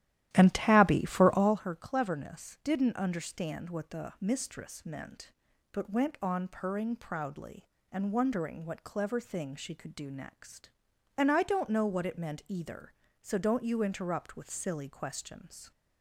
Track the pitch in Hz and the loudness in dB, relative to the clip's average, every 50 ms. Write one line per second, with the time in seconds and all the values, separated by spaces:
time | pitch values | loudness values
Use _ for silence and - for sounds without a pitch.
0 | _ _ _ _ _ _ - - 185 190 - - - - 214 214 202 165 160 - | _ _ _ _ _ _ 8 10 10 10 8 4 4 8 10 10 10 8 6 2
1 | - - - - 185 185 - 190 196 208 214 - - 190 165 - - - - 262 | 0 -4 6 8 8 8 8 6 4 4 2 2 -2 -8 -10 -10 -10 -4 -2 -2
2 | 254 190 165 143 139 - - - - - - _ _ 277 311 254 269 240 - - | 0 0 -2 -6 -6 -10 -12 -14 -16 -18 -20 _ _ -2 0 2 2 0 2 0
3 | 196 185 175 170 - - - - 180 156 - 143 - 175 175 160 151 _ - 160 | -4 -2 -2 -4 -8 -10 -8 -6 -6 -6 -6 -8 -10 -8 -8 -8 -8 _ -10 -10
4 | 151 123 - _ 190 190 254 262 - - - - - - - - _ 165 151 143 | -10 -10 -10 _ -2 -2 -2 -2 -4 -10 -10 -14 -14 -14 -16 -14 _ -12 -10 -10
5 | - - - - - - _ _ _ _ _ _ _ _ - 196 196 - 196 240 | -12 -12 -14 -18 -20 -20 _ _ _ _ _ _ _ _ -6 -6 -6 -2 0 0
6 | 262 311 - _ - 185 180 180 185 185 - - - 185 196 208 220 226 240 - | 0 0 -2 _ -4 -2 -2 -2 -4 -6 -8 -6 -6 -4 -4 -2 -2 -4 -4 -6
7 | - - 180 160 151 139 143 - - - - - _ _ _ _ _ _ - 190 | -6 -8 -6 -6 -6 -6 -8 -10 -14 -14 -16 -18 _ _ _ _ _ _ -6 -4
8 | 196 202 196 240 254 269 247 185 160 - - - 160 165 160 - _ - - 202 | -2 0 2 2 2 2 2 0 -2 -4 -6 -10 -8 -8 -10 -10 _ -8 -4 -4
9 | 202 202 247 240 233 - - 180 147 135 139 - - - 165 - - 160 - - | -2 -2 -2 -4 -6 -6 -6 -6 -6 -6 -10 -12 -10 -12 -12 -12 -12 -14 -12 -10
10 | 147 139 139 135 135 - _ _ - - - - - - _ _ _ _ _ _ | -10 -8 -8 -10 -12 -14 _ _ -20 -20 -20 -20 -20 -20 _ _ _ _ _ _
11 | _ _ _ - 277 277 294 330 370 - 403 381 359 - 214 220 214 214 185 180 | _ _ _ 2 4 4 4 4 4 2 0 0 0 0 0 2 2 2 0 -2
12 | 175 185 - 170 170 156 147 151 - - 202 175 160 - - - - - _ _ | -2 -4 -4 -4 -6 -6 -6 -8 -8 -8 -6 -6 -6 -8 -10 -14 -16 -20 _ _
13 | _ _ _ _ _ - - 196 170 214 226 247 - 233 233 226 214 196 190 - | _ _ _ _ _ -4 -2 0 2 2 2 2 0 -2 0 0 0 -2 -2 -4
14 | 190 175 170 151 - - - - 151 - - - - 196 170 147 139 135 - - | -4 -2 -2 -4 -4 -8 -16 -16 -14 -12 -10 -6 -4 -4 -4 -4 -6 -10 -10 -8
15 | - 135 - - - - - - - 165 - - - - _ _ _ _ _ _ | -8 -6 -6 -8 -12 -12 -16 -16 -18 -18 -18 -20 -20 -20 _ _ _ _ _ _